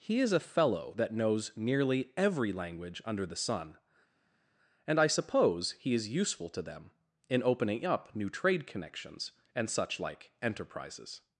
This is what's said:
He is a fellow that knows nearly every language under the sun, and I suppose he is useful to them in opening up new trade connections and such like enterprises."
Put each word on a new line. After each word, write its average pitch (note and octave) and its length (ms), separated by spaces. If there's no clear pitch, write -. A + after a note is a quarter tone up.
He A3+ 160
is B3 120
a E3+ 80
fellow A#2 560
that A2 180
knows A2 440
nearly C3 600
every D#3+ 360
language F2 500
under G2 240
the E2+ 80
sun, E2 440
and D#3 140
I D#3 60
suppose D3 680
he - 220
is G#2+ 160
useful B2 400
to - 100
them D#2 300
in B2+ 120
opening B2 440
up - 280
new G#2 140
trade F3+ 380
connections - 680
and A2+ 160
such - 300
like D#2 320
enterprises." D2+ 760